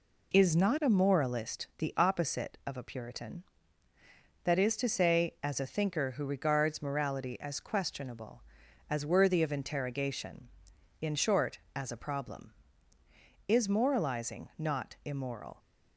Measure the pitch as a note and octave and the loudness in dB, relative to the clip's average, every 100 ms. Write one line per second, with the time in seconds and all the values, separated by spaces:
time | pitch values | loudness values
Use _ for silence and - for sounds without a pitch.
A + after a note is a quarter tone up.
0 | _ _ _ F#3+ F#3 D#3+ G3 D4+ C#4 G3 | _ _ _ 6 6 4 4 2 4 4
1 | F#3+ F#3 B2+ B2 A2 - - - D#3+ - | 6 4 2 -2 -4 -10 -12 -6 -4 2
2 | D3 F#3+ D#3+ - - - - C3 - C3 | 2 2 -2 -4 -6 -8 -8 -8 -8 -10
3 | A#2+ - A2+ E3+ - _ _ _ _ _ | -8 -10 -10 -10 -14 _ _ _ _ _
4 | - - _ _ - F3 G#3 - A#3 - | -20 -20 _ _ 2 4 4 2 -2 2
5 | F3 E3+ E3+ _ D3 C#3 C3+ - G3+ E3+ | 4 4 2 _ -6 -4 -4 -2 -2 0
6 | C3+ B2 C#3 C#3 D#3 D3+ D#3 D3+ C#3+ C#3+ | -2 -2 -6 -2 2 2 2 -2 -4 -2
7 | D3 C#3 B2+ A#2+ C#3+ C3+ - G3+ F3 - | -2 -2 -6 -8 -8 -10 -4 -2 -2 -6
8 | C3 A#2 G#2+ - - - - - - D3+ | -10 -8 -12 -14 -20 -20 -20 -20 -4 -4
9 | D3 F3+ F#3+ F3 D#3 C#3+ C3+ C#3+ B2+ B2 | 2 4 6 4 2 0 -4 -4 -4 -2
10 | C#3 C3+ F#2 F2+ B2 - - - _ _ | -4 -4 -10 -12 -18 -20 -20 -20 _ _
11 | D#3 D3+ - F#3+ B2+ - _ C#3 C3+ A#2 | -4 0 2 2 2 -4 _ -8 -8 -8
12 | - C#3 C3+ F2+ A2 - _ _ _ _ | -6 -6 -6 -12 -14 -20 _ _ _ _
13 | _ - - _ - A#3 G3+ G3+ C4 C4 | _ -20 -20 _ 2 2 4 2 2 2
14 | D3 B2 A#2 G#2 D#3+ - D#3 C3+ - - | 0 -2 -6 -10 -12 -4 -2 -2 -4 -12
15 | C#3+ C#3 C3 A2+ A#1 - _ _ _ | -8 -6 -6 -6 -10 -14 _ _ _